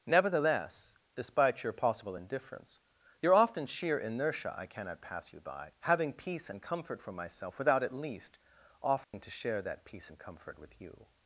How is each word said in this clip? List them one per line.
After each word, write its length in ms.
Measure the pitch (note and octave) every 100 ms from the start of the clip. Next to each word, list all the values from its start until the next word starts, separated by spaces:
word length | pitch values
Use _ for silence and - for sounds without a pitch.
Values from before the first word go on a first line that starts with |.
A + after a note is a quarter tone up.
Nevertheless, 920 | - E3+ F#3+ E3+ D#3 B2+ E2 - - - _
despite 480 | - A#2+ - C3+ B2
your 100 | A#2+
possible 420 | G2+ A#2+ G#2+ G2+
indifference, 680 | F#2 F2+ C3 - - - - _ _ _ _
your 120 | E3
often 320 | F#3+ A3+ F3 C#3
sheer 320 | - F3 D3
inertia 580 | A2 A2+ D3+ - - -
I 80 | F2+
cannot 360 | - F#2+ E2+
pass 320 | - F2 -
you 80 | E2
by, 300 | D#2 C#2 D2 _
having 340 | - E3 D3+
peace 360 | - - E3+ -
and 120 | G2+
comfort 400 | - E3+ D#3+ A2
for 100 | -
myself 460 | F2+ F2 - F#2 -
without 260 | C#3 C3
at 100 | B2+
least 440 | C3 D3+ G2+ - _ _ _ _ _
offering 380 | - C3+ - G2
to 100 | -
share 320 | - B2 G#2+
that 220 | F2+ -
peace 260 | - G2 -
and 120 | D#2
comfort 400 | - E2 - -
with 200 | D2+ -
you. 280 | F2+ - - _